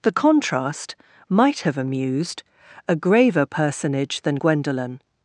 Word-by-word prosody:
The 225 - +3
contrast 190 - +1 0.3
might 250 +9 +3
have 155 -6 -2
amused 130 +4 -4 0.5
a 175 - +2
graver 190 - +4
personage 140 -1 -3
than 150 -4 -2
Gwendolen. 140 -4 -1
150 Hz, 115 wpm, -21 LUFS, 135-190 Hz, 0.5 s, graver